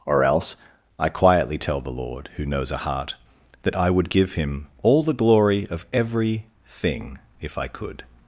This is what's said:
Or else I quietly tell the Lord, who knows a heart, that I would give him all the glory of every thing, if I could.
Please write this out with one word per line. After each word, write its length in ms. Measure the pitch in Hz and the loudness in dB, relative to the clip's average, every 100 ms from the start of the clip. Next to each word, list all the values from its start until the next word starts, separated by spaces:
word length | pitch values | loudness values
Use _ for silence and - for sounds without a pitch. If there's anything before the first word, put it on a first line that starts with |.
Or 180 | - 71 | 0 2
else 320 | 67 78 - - - _ _ - | 4 2 0 -4 -16 _ _ -4
I 100 | 80 | -4
quietly 480 | - 92 90 64 76 | 4 6 6 2 -4
tell 240 | - 71 | -2 -4
the 80 | 65 | -4
Lord, 400 | 62 62 62 71 - | -8 -8 -10 -12 -8
who 80 | |
knows 260 | 71 71 67 | -4 -2 -4
a 60 | 71 | -6
heart, 380 | 73 67 - - _ _ _ _ | -4 -6 -6 -12 _ _ _ _
that 120 | 98 | -4
I 140 | 92 90 | 0 2
would 200 | 92 85 | 2 2
give 240 | 95 95 | 2 2
him 340 | - 73 69 73 _ | 0 -4 -6 -10 _
all 200 | 113 147 | 2 4
the 100 | 156 | 2
glory 540 | 123 113 110 104 101 98 | 2 4 6 4 2 -2
of 160 | 82 - | -8 -4
every 500 | 123 117 113 110 110 - _ _ | -2 -2 -2 -2 -4 -8 _ _
thing, 480 | - 95 90 55 - _ _ | -4 -4 -4 -10 -16 _ _
if 160 | 76 - | -10 -8
I 100 | - | -8
could. 360 | - 101 - - - | -8 -12 -12 -20 -20